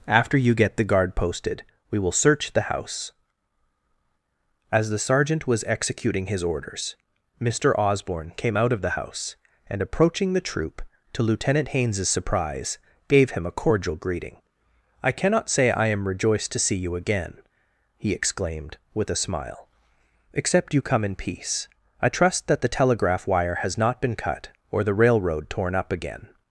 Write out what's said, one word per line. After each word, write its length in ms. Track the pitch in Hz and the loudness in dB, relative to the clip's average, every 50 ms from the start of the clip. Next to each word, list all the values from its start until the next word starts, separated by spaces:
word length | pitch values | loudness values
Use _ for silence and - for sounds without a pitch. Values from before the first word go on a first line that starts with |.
| _ | _
After 280 | - 107 113 120 - - | 4 4 4 4 4 2
you 200 | 139 127 120 117 | 4 4 4 4
get 220 | 113 107 98 - | 4 4 2 4
the 60 | - 110 | -2 0
guard 320 | 95 101 95 92 90 - | 4 4 4 2 2 0
posted, 480 | - 98 87 90 - - - - - - _ _ _ _ _ | 0 -2 0 -2 -4 -6 -6 -6 -6 -10 _ _ _ _ _
we 80 | - 104 | -2 0
will 120 | 98 90 | 0 0
search 420 | - - - 147 - - - - - | 0 4 4 4 4 4 -2 -2 -2
the 180 | 107 - - | -2 -2 0
house." 400 | - 69 - - - - - - _ _ _ _ _ _ _ _ _ _ _ _ _ _ _ _ _ _ _ _ _ _ _ _ _ _ _ _ _ _ _ _ | -4 -6 -6 -8 -10 -10 -10 -12 _ _ _ _ _ _ _ _ _ _ _ _ _ _ _ _ _ _ _ _ _ _ _ _ _ _ _ _ _ _ _ _
As 180 | - 110 110 110 | 0 0 0 0
the 100 | 107 104 | -2 -4
Sergeant 480 | - - 131 139 147 143 160 160 - | 0 0 2 2 2 0 0 -2 0
was 160 | 127 120 110 - | 0 -2 0 0
executing 600 | 110 110 - - - - - - 117 95 95 92 | -4 -4 -4 -2 -6 -6 -2 -2 -2 -2 -2 -2
his 160 | 90 104 92 87 | -2 -4 -2 -2
orders, 520 | 85 80 71 67 - - - - - - _ _ _ _ _ _ _ _ _ | -2 -4 -4 -6 -10 -10 -10 -10 -10 -12 _ _ _ _ _ _ _ _ _
Mister 400 | 120 120 113 - - 143 - 104 | -2 -2 -2 2 2 2 2 4
Osborne 540 | 104 101 104 98 - - 90 82 78 82 - | 2 2 0 -2 -4 -6 -6 -6 -6 -10 -10
came 220 | - - 120 104 | -4 -4 -2 0
out 160 | 101 113 123 127 | 2 2 2 0
of 80 | 101 | 0
the 100 | 90 90 | -2 -4
house, 440 | - - - - - - - - - _ _ _ _ _ _ | -4 -4 -8 -8 -10 -10 -10 -10 -12 _ _ _ _ _ _
and 140 | - 107 101 | -8 -4 -4
approaching 520 | - - - - 156 170 - - 196 185 185 | -4 -4 2 4 4 4 4 0 -2 0 0
the 80 | 185 | -2
troop, 400 | - - - - 80 - _ - - - _ _ _ _ - | -2 -2 -4 -4 -4 -4 _ -10 -12 -12 _ _ _ _ -2
to 100 | - 120 | 0 2
Lieutenant 460 | 107 110 - - 139 139 151 139 - | 2 2 0 0 0 0 0 0 0
Haines's 380 | - 135 123 117 101 98 92 - | 0 0 0 0 0 -2 -2 -2
surprise, 680 | - 92 - - 110 95 82 76 69 65 - - - - _ _ _ _ _ _ | -2 -2 -2 -2 -2 -2 -2 -2 -6 -6 -6 -8 -8 -10 _ _ _ _ _ _
gave 220 | 143 139 135 - | 6 6 6 4
him 140 | - - 85 | 0 -6 -6
a 60 | 85 | -6
cordial 440 | - - - - 113 101 85 92 78 | -8 -2 0 2 2 2 0 -2 -6
greeting. 420 | 80 - 92 87 85 - - - - _ _ _ _ _ _ _ _ _ _ _ _ - | -4 -4 -4 -4 -4 -6 -10 -16 -18 _ _ _ _ _ _ _ _ _ _ _ _ -2
"I 80 | 135 | -2
cannot 380 | - - - 190 214 220 - - | -2 0 0 2 2 0 0 0
say 200 | - - 131 120 | 2 4 4 4
I 180 | - - 110 | 4 2 2
am 200 | 110 107 101 98 | 2 0 0 0
rejoiced 440 | 98 95 98 - 110 107 104 - - - | -2 -2 2 2 2 2 2 -2 -4 -4
to 60 | - | -2
see 180 | - - 110 | 0 0 0
you 180 | 92 90 87 87 | -2 -2 -2 -4
again," 440 | 87 87 - 107 95 82 - - - _ _ _ _ _ _ _ _ _ _ _ | -4 -2 -2 -2 -2 -2 -6 -12 -18 _ _ _ _ _ _ _ _ _ _ _
he 160 | _ - 104 87 | _ -2 -2 0
exclaimed, 640 | - - - - - 95 82 80 78 71 - - _ _ _ _ | 0 -2 -4 -2 -2 -4 -4 -4 -6 -10 -12 -16 _ _ _ _
with 160 | 107 104 - | -4 -2 -2
a 140 | 87 - - | -2 -4 -2
smile, 440 | - 92 73 64 60 - - - _ _ _ _ _ _ _ _ _ _ _ _ _ - | -4 -4 -6 -6 -8 -12 -16 -18 _ _ _ _ _ _ _ _ _ _ _ _ _ -8
"except 400 | 143 - - - 180 - - - | -6 -2 2 0 0 0 2 0
you 80 | 143 | 0
come 240 | - - 131 113 107 | 0 2 0 0 0
in 100 | 101 95 | -2 -4
peace. 520 | - - 92 90 - - - - - - _ _ _ _ _ _ _ | -6 -8 -8 -8 -8 -8 -6 -6 -6 -6 _ _ _ _ _ _ _
I 80 | - 123 | -2 -2
trust 380 | - - 175 185 - - _ | 2 4 4 4 4 0 _
that 140 | - 156 - | 0 0 0
the 140 | - 123 - | 0 -4 0
telegraph 520 | - 135 127 123 101 101 87 90 90 - | 2 2 2 4 2 2 2 0 0 0
wire 280 | - 95 90 87 87 87 | 0 2 2 2 0 -2
has 220 | - - 98 85 | -4 -4 -4 0
not 240 | 107 110 117 123 _ | 0 0 0 0 _
been 140 | - 123 107 | -2 -4 -2
cut, 340 | - - 87 69 - - - _ _ _ _ | -4 -4 -6 -6 -6 -10 -20 _ _ _ _
or 120 | - 98 101 | -2 0 0
the 120 | 104 98 | 2 4
railroad 540 | 101 113 120 117 107 92 87 78 78 78 - | 6 6 6 6 4 2 0 -2 -2 -4 -6
torn 260 | - - 95 90 92 | -6 -4 -2 0 0
up 160 | 95 87 - | -2 -2 -2
again." 420 | 95 85 - 73 55 - - - _ _ _ _ | -4 -4 -4 -10 -10 -12 -18 -20 _ _ _ _